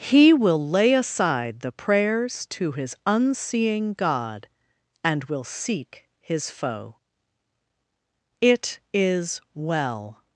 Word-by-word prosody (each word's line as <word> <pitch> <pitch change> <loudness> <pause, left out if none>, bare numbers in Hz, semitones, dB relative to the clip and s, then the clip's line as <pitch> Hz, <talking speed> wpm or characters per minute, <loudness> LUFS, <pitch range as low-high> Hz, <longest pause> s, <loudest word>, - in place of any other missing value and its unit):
He 295 +5 +9
will 170 - +3
lay 205 - +5
aside 145 - -1
the 130 0 -7
prayers 210 - 0
to 175 -6 -4
his 135 -3 -7
unseeing 220 -1 0
God, 120 - -3 0.6
and 155 -3 0
will 140 -2 -6
seek 150 - -7
his 160 -5 -4
foe." 115 -1 -8 1.5
"It 245 0 +3
is 185 -4 0
well." 130 -9 -5
170 Hz, 105 wpm, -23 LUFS, 130-220 Hz, 1.5 s, He